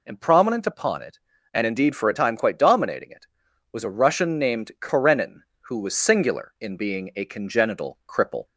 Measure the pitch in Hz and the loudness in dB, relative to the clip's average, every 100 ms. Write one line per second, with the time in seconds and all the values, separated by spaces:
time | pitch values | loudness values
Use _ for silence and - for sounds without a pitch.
0 | - 101 - 165 214 233 202 - 135 76 | -18 -8 4 6 6 0 -6 -6 -6 -6
1 | 62 _ _ _ _ - 113 113 143 135 | -10 _ _ _ _ -4 -2 0 0 2
2 | 107 101 120 113 117 87 156 240 113 65 | -2 2 -2 0 -2 4 4 4 0 -6
3 | 64 - _ _ _ _ _ 117 110 101 | -14 -20 _ _ _ _ _ -8 -8 2
4 | 135 - 170 160 131 117 107 - - 143 | 2 2 -2 0 0 -2 -8 -14 -2 2
5 | 139 139 90 - _ _ - 120 98 - | 4 2 -2 -10 _ _ -10 -6 -4 -2
6 | - 220 135 69 - _ 107 92 104 95 | 2 2 2 -2 -10 _ -12 -6 -6 -6
7 | 92 101 98 110 101 117 110 92 69 - | -8 -8 -10 -8 -2 0 0 -2 -8 -10
8 | - - 104 - - | -6 -2 0 -2 -10